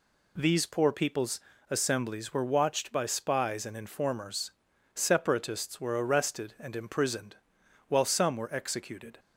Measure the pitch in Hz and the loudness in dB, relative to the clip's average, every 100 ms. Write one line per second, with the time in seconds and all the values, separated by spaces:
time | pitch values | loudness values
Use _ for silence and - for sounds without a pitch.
0 | _ _ _ - 151 170 - - 151 139 | _ _ _ 0 4 4 2 4 2 4
1 | 147 143 123 - - _ _ 135 - 131 | -2 0 -2 -4 -12 _ _ -2 0 0
2 | 113 107 113 135 127 143 156 - - 143 | -2 -6 -4 -4 2 2 2 0 -4 -4
3 | 120 - - 135 117 107 107 110 107 - | -2 -4 0 2 2 -2 -8 -10 -12 -4
4 | 143 120 101 - - _ _ _ _ - | -2 -2 -6 -6 -8 _ _ _ _ -6
5 | - 170 - 120 - 110 - - 123 117 | 2 4 4 0 0 -6 -8 -6 -2 -2
6 | 120 143 - - 110 - 135 113 113 - | 4 2 2 -6 -10 -12 -10 -8 -6 0
7 | 139 113 101 - _ _ _ _ _ 139 | 0 0 -8 -20 _ _ _ _ _ 2
8 | 131 - 175 117 113 131 - 123 - 107 | 4 2 2 0 -4 -6 -4 -8 -8 -14
9 | 117 - _ | -14 -20 _